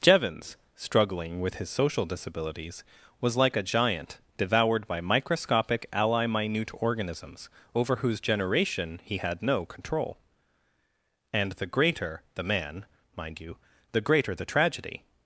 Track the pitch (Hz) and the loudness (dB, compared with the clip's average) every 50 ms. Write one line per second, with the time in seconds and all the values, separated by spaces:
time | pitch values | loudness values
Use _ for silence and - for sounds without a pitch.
0 | - 170 190 185 131 92 78 - - - - _ _ _ _ - - - - 113 | 10 8 8 8 6 0 -4 -6 -14 -16 -16 _ _ _ _ -14 -10 2 4 4
1 | 107 98 98 85 82 82 87 90 90 92 - - 92 - - - 139 147 - - | 4 4 2 -4 -4 -4 -4 -2 -2 -2 -2 -4 -8 -4 0 0 0 2 2 -2
2 | 98 80 90 85 - - - 82 80 80 78 85 80 82 - - - _ - - | -2 -2 -4 -8 -8 -8 -6 -4 -6 -4 -6 -8 -10 -12 -12 -14 -18 _ -20 -20
3 | - - _ _ - 123 113 123 131 131 - 113 95 - - 113 120 117 95 78 | -20 -20 _ _ -2 0 4 4 4 4 4 0 -2 2 2 2 2 2 0 -2
4 | 71 - - - _ _ _ - 98 92 110 113 113 113 113 110 107 - 87 85 | -6 -12 -16 -20 _ _ _ -4 0 4 4 4 6 4 2 0 -2 -4 -4 -4
5 | 85 90 107 131 - - 170 - - - 120 113 113 - 120 117 - - - 101 | 0 2 2 2 2 0 -4 -4 0 2 2 2 4 2 -2 -2 -2 -6 0 0
6 | 107 113 117 117 117 117 110 107 107 107 107 107 110 - - - 113 117 117 113 | 2 2 2 2 0 0 0 0 -2 -2 -2 -4 -4 -6 -6 -2 0 0 0 0
7 | 101 87 82 - - - - - - - _ - - _ _ 117 123 117 131 120 | -4 -4 -6 -8 -12 -16 -16 -18 -20 -20 _ -20 -20 _ _ -2 2 2 0 0
8 | - 123 110 104 - - 110 104 95 92 104 156 196 - - - 87 80 80 82 | 2 0 0 0 0 0 2 2 2 2 2 2 2 0 -2 -4 -4 -6 -8 -12
9 | - - 104 92 - 87 87 82 107 123 139 101 85 - - - - - 160 160 | -6 -6 -4 -2 -2 -4 -4 -2 0 0 0 0 -2 -6 -12 -14 -8 -4 -4 -4
10 | - - - _ _ _ _ _ _ _ _ _ _ _ _ _ _ _ _ _ | -4 -4 -8 _ _ _ _ _ _ _ _ _ _ _ _ _ _ _ _ _
11 | _ _ _ _ _ _ - 107 101 98 92 - 98 90 - 131 151 170 160 - | _ _ _ _ _ _ -2 0 0 0 -2 -6 -6 -2 2 2 2 2 2 -2
12 | 101 80 - - _ _ _ - 87 92 107 92 78 76 76 95 104 _ _ _ | -6 -6 -8 -10 _ _ _ -6 -2 0 0 0 0 -4 -10 -12 -14 _ _ _
13 | _ _ _ - 80 80 80 - 80 82 - _ _ _ _ _ _ _ - 113 | _ _ _ -10 -10 -10 -10 -12 -14 -14 -14 _ _ _ _ _ _ _ -2 -2
14 | 104 - 156 156 127 - 92 - 92 - - 143 160 170 - - - 85 - - | 2 4 2 2 2 0 -4 -6 -6 0 2 2 2 2 0 -6 -10 -12 -12 -12
15 | _ _ _ _ _ | _ _ _ _ _